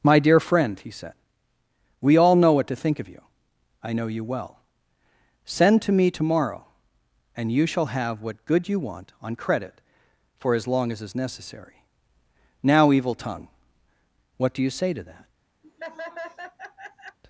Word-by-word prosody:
"My 150 0 +7
dear 155 +2 +6
friend," 155 - 0
he - - -16
said, - - -14 0.9
"we 145 +5 +6
all 175 +2 +7
know 170 -3 +6
what 135 -3 +1
to 130 - -5
think 150 +4 -3
of 95 - -10
you. 90 - -21 0.6
I 110 +1 -7
know 115 0 -3
you 110 0 -7
well. 125 +2 -9 0.9
Send 205 +6 +4
to - - -2
me 185 -2 +4
tomorrow, 160 -4 -2 0.7
and 115 -1 -5
you 145 +6 +2
shall 165 -1 -2
have 115 -5 -5
what 110 0 -11
good 170 +2 0
you 200 -1 -2
want, 95 - -11
on 110 +2 -8
credit, - - -4 0.6
for 125 -2 -1
as 115 +1 -4
long 125 -1 -1
as 110 -1 -10
is 105 -1 -13
necessary. 130 -1 -10 0.8
Now, 150 +1 +6
evil 125 -3 +1
tongue, - - -11 0.9
what 130 0 -1
do 135 - -6
you 130 - 0
say 180 +8 -3
to - - -11
that?" - - -25
130 Hz, 160 wpm, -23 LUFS, 115-160 Hz, 0.9 s, My